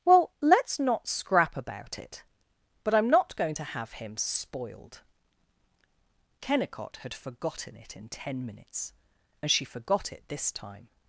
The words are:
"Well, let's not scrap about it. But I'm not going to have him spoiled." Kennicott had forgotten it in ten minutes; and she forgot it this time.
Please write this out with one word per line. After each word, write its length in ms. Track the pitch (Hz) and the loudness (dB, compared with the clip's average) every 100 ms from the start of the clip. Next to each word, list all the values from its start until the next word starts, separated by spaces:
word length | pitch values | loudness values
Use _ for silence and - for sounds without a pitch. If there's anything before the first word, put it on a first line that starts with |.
"Well, 300 | - 359 320 _ | 10 8 8 _
let's 380 | 294 392 - - | 6 6 4 -2
not 280 | 269 233 - | 0 0 -2
scrap 500 | - - 185 170 - | -8 2 4 4 -2
about 420 | 127 104 - - | -8 -12 -12 -14
it. 240 | - - _ _ _ _ _ _ | -14 -18 _ _ _ _ _ _
But 100 | - | 2
I'm 160 | 220 226 | 4 6
not 260 | 330 370 | 4 4
going 200 | - 165 | -4 -4
to 100 | 151 | -4
have 300 | 143 131 117 | -8 -8 -8
him 220 | - 110 110 | -10 -12 -6
spoiled." 880 | - - - 135 117 98 - - _ _ _ _ _ _ _ _ _ _ _ _ _ _ | -6 -6 -8 -10 -10 -12 -18 -20 _ _ _ _ _ _ _ _ _ _ _ _ _ _
Kennicott 580 | - 277 190 - 104 - | 0 0 0 -6 -12 -10
had 160 | 127 | -12
forgotten 600 | - 131 120 160 - - 107 | -10 -12 -6 -6 -6 -14 -16
it 200 | - - | -16 -16
in 140 | 110 | -14
ten 380 | - - 131 | -12 -8 -6
minutes; 480 | 123 104 - - - _ _ _ _ _ | -8 -10 -12 -12 -12 _ _ _ _ _
and 80 | 147 | 0
she 140 | - | 0
forgot 480 | 135 120 - 196 - | 0 -12 0 0 0
it 160 | - _ | -14 _
this 240 | 143 - | -8 -6
time. 380 | - 101 101 117 _ | -8 -14 -16 -20 _